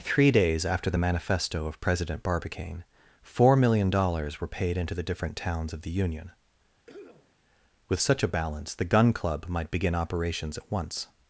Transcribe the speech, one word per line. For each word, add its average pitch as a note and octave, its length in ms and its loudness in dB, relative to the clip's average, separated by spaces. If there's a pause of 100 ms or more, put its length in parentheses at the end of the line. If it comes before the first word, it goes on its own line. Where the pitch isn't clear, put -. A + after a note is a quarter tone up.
Three C#3 300 4
days F2 340 4
after F2 240 -2
the F2+ 80 0
manifesto F2 680 0
of D#2 160 -8
President E2+ 420 -2
Barbicane E2+ 600 -4 (380)
four C3 360 4
million A2+ 320 4
dollars E2+ 500 0
were E2 80 -6
paid F2 300 -2
into E2+ 180 -4
the F2 80 -4
different F2 320 -4
towns E2 380 -4
of D#2 80 -10
the E2 100 -8
Union. E2+ 400 -2 (1600)
With F#2+ 120 0
such - 240 2
a G2+ 40 -2
balance D#2 460 -4
the - 100 -4
Gun A2 300 4
Club D#2 340 -4
might E2+ 220 -4
begin F2 240 0
operations E2+ 640 -4
at - 120 -16
once. E2+ 360 -6 (240)